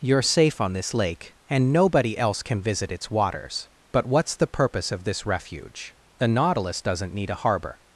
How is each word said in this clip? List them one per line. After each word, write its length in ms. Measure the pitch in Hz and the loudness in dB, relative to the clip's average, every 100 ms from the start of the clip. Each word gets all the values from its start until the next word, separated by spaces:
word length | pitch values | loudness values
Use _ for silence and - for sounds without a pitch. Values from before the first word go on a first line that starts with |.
You're 200 | 127 135 | 4 2
safe 360 | - - 156 - | 4 4 4 2
on 140 | 98 | -2
this 220 | 92 - | -2 -2
lake, 400 | 117 92 85 - - _ | 0 -2 -4 -14 -20 _
and 240 | 135 131 | 2 4
nobody 460 | 156 190 156 117 107 | 6 6 4 0 0
else 240 | 117 98 | -2 -2
can 180 | - 104 | -4 -2
visit 320 | 104 101 98 | -2 -2 -4
its 200 | 90 - | -8 -4
waters. 580 | 107 98 78 73 - - _ _ | 0 0 -2 -8 -10 -12 _ _
But 160 | 127 127 | -2 2
what's 280 | 139 - | 2 2
the 120 | - 160 | -2 -2
purpose 440 | - 131 104 - | 2 0 0 -4
of 120 | 95 | -4
this 240 | 98 98 107 | -4 -4 -2
refuge? 680 | 90 - 78 - - - _ _ _ | -4 -4 -14 -14 -16 -18 _ _ _
The 100 | 120 | 2
Nautilus 540 | 113 165 156 92 - | 4 2 0 -2 -4
doesn't 320 | - 87 92 | -2 -2 -4
need 160 | 98 98 | -6 -6
a 60 | |
harbor." 460 | 101 117 95 76 - _ | 0 0 0 -2 -14 _